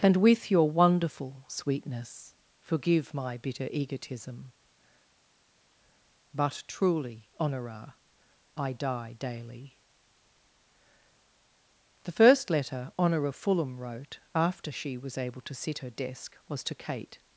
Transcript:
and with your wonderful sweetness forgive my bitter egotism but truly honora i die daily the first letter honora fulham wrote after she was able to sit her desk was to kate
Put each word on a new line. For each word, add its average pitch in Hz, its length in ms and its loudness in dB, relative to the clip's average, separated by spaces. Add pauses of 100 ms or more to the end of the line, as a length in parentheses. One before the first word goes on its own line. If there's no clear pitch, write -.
and 190 140 8
with 226 320 6
your 165 200 6
wonderful 160 760 2
sweetness - 840 -6 (260)
forgive 165 540 0
my 127 240 -6
bitter 131 340 -6
egotism 127 800 -6 (1800)
but 143 320 0
truly 135 640 -2 (100)
honora 123 560 -4 (600)
i 135 180 -4
die 120 400 -4
daily 117 680 -10 (2250)
the - 80 -8
first 247 400 6
letter 135 480 -2
honora 160 340 2
fulham 151 460 -2
wrote 123 400 -10 (160)
after 165 360 0
she 131 280 -6
was 135 180 -8
able 127 240 -6
to - 140 -10
sit - 260 -6
her 127 120 -8
desk - 480 -10 (100)
was 139 160 -6
to - 120 -6
kate - 420 -8 (180)